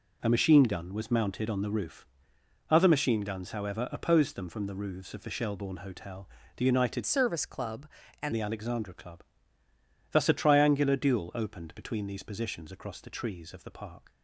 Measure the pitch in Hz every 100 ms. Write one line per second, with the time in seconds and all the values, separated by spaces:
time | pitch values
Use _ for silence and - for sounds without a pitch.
0 | _ _ 117 117 - 151 120 90 87 101
1 | 110 117 104 - 110 98 104 107 85 -
2 | - _ _ _ _ _ _ 160 180 143
3 | - 110 104 95 90 110 104 101 123 -
4 | - 165 143 - 90 110 101 98 101 92
5 | 92 - 110 - 110 98 98 92 95 92
6 | 98 95 - - - - 127 123 127 -
7 | - 285 247 165 - - 117 113 147 -
8 | - _ 151 113 104 110 110 120 95 85
9 | 90 85 - _ _ _ _ _ _ _
10 | _ 156 - 143 151 147 147 143 139 135
11 | 139 120 87 - 107 92 82 - - 110
12 | 98 98 - 98 113 - 80 95 104 -
13 | - - 117 90 82 - - - 95 85
14 | _ _